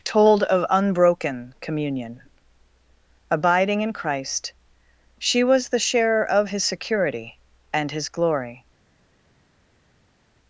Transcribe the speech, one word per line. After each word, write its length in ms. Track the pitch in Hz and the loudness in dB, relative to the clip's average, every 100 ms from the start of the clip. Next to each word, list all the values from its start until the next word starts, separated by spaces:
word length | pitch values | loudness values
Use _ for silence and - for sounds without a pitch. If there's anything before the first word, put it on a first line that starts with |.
told 380 | - 220 214 208 | 0 4 6 6
of 240 | 196 185 170 | 2 0 2
unbroken 800 | 190 202 175 175 175 151 127 123 - | 2 2 4 4 4 -4 -8 -14 -14
communion. 580 | - 151 147 135 117 120 - _ _ _ _ _ _ _ _ _ _ | -6 -4 -4 -4 -8 -14 -20 _ _ _ _ _ _ _ _ _ _
Abiding 520 | 160 175 180 196 208 | 0 2 2 2 0
in 120 | 220 | -4
Christ, 580 | 208 160 139 135 - - _ _ _ _ _ _ _ | -4 -4 -4 -6 -8 -10 _ _ _ _ _ _ _
she 240 | - 247 | -2 0
was 260 | 247 262 247 | 4 2 2
the 160 | 240 | -4
sharer 400 | - 240 226 220 | 0 0 2 0
of 240 | - 202 202 | 2 0 0
His 160 | 196 | -4
security 760 | - 180 - 214 165 120 113 _ _ _ _ | -4 -6 -4 -2 -2 -4 -14 _ _ _ _
and 180 | 151 147 | -4 -4
His 180 | 151 143 | -6 -8
glory. 560 | - 170 147 123 120 _ _ _ _ _ _ _ _ _ _ _ _ _ _ _ _ _ _ | -2 0 0 -4 -14 _ _ _ _ _ _ _ _ _ _ _ _ _ _ _ _ _ _